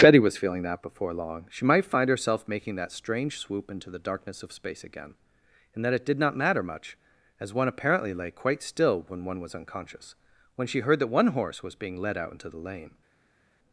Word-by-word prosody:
Betty 150 -1 +14
was 105 -7 +6
feeling 90 -2 -2
that 85 0 -4
before 85 - -6
long 85 0 -7
she - - -9
might 165 +9 +7
find 130 -9 +3
herself 115 -4 +2
making 105 0 -5
that 90 -2 -5
strange 125 +6 -3
swoop 100 +1 -6
into 95 -2 -11
the 90 - -10
darkness - - -7
of - - -14
space - - -10
again, - - -14 0.6
and 110 +2 -3
that 125 - +3
it 125 +1 -1
did 145 -1 +2
not 145 -1 +3
matter 170 - +3
much, 90 - -10 0.4
as 100 +1 -9
one 130 +2 +2
apparently 140 - +2
lay 90 -2 -7
quite 135 - -1
still 150 - +2
when 90 -1 -9
one 95 0 -6
was 85 -2 -11
unconscious - - -12 0.4
when 125 -1 -3
she 130 +2 0
heard 145 +6 +5
that 145 - +1
one 180 - +5
horse 225 - -2
was - - -11
being 95 -4 -8
led 100 +1 -3
out 85 -1 -5
into - - -13
the 80 - -16
lane. 85 -2 -12
105 Hz, 220 wpm, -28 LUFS, 90-135 Hz, 0.6 s, Betty